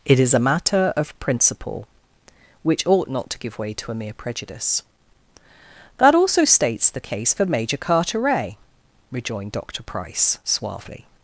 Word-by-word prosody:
It 135 -2 +5
is 130 -1 +4
a 130 - +5
matter 175 - +1
of 150 0 -4
principle, 130 -4 0 0.7
which 160 0 0
ought 185 -5 +2
not 130 -2 -6
to - - -5
give 120 -2 -11
way 105 0 -6
to 105 +3 -9
a - - -7
mere 110 -1 -9
prejudice." 120 -1 -4 1.2
"That 280 +5 +7
also 350 -2 +4
states 115 - +5
the - - -10
case 110 +4 0
for 200 - 0
Major 130 - -2
Carteret," 180 - -1 0.6
rejoined 110 -5 -7
Doctor - - -9
Price, - - -1
suavely. - - -5
135 Hz, 150 wpm, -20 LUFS, 115-185 Hz, 1.2 s, That